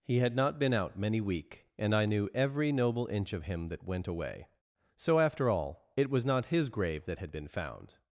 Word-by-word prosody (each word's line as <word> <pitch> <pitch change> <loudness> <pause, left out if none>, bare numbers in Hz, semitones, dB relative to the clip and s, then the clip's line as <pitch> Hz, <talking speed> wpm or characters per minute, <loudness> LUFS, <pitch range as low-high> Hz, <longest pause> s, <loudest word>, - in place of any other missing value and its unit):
He 125 - +1
had 120 -1 +3
not 135 +3 +2
been 135 -3 +4
out 95 -6 0
many 105 +2 0
week, 90 -7 -5
and 105 0 +2
I 105 0 +5
knew 105 -1 +1
every 140 +4 +2
noble 120 -3 +2
inch 100 -1 -3
of 95 -7 -4
him 85 -3 -5
that 85 - -9
went 90 0 -5
away. 85 -2 -6 0.5
So, 160 -1 +4
after 155 -5 +3
all, 80 -11 -2
it 135 0 +3
was 130 -3 +1
not 130 -3 +2
his 165 -4 +2
grave 85 - -2
that - - -5
had - - -9
been 75 -1 -8
found! - - -8
110 Hz, 220 wpm, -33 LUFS, 95-135 Hz, 0.5 s, I